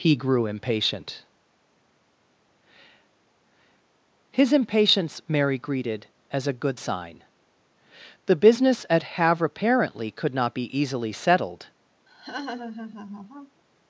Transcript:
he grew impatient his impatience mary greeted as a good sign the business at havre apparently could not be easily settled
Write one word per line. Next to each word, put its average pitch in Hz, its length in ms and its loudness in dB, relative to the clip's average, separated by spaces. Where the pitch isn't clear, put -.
he 156 140 6
grew 123 320 0
impatient 104 760 -4
his 254 200 4
impatience 214 760 2
mary 143 320 2
greeted 123 480 -6
as 135 180 -2
a 123 140 -4
good 139 180 -2
sign 87 460 -8
the 185 80 6
business 233 560 4
at - 260 0
havre 170 280 2
apparently 151 680 -2
could 135 240 -4
not 120 200 0
be 123 120 -4
easily 123 360 -2
settled 117 540 0